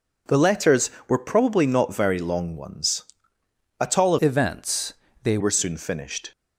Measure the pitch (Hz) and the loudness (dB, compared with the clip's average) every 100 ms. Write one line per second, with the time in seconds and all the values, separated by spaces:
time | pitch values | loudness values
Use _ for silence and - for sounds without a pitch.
0 | _ _ - 123 170 208 165 127 - - | _ _ 0 2 4 4 4 4 0 -8
1 | - 127 - 214 254 208 143 127 - 98 | -2 -2 2 2 2 2 2 2 0 0
2 | 101 92 85 87 87 80 69 - - - | 0 0 -2 -4 -4 -8 -12 -6 -4 -4
3 | - _ _ _ _ _ _ _ - - | -10 _ _ _ _ _ _ _ -2 2
4 | 185 160 151 135 107 - - - - - | 2 4 2 2 -2 -4 -8 -6 -8 -14
5 | _ _ 120 107 101 - 92 82 - 82 | _ _ -2 0 0 0 -2 -6 -6 -8
6 | 69 - - _ _ | -8 -12 -12 _ _